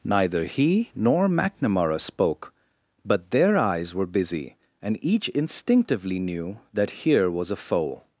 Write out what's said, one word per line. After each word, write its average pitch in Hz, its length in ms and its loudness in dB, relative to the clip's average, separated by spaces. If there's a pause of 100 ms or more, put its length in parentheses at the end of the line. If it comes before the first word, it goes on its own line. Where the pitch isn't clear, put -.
Neither 90 420 0
he 175 500 0
nor 135 320 2
McNamara 98 720 0
spoke, - 540 -2 (520)
but 98 260 -2
their 185 260 2
eyes 87 360 -2
were 95 120 -2
busy 87 500 -4 (260)
and 107 200 -4
each 208 280 0
instinctively 143 920 0
knew 90 400 -6 (140)
that 104 160 0
here 110 400 2
was 87 220 -4
a 101 40 -2
foe. 80 480 -4 (160)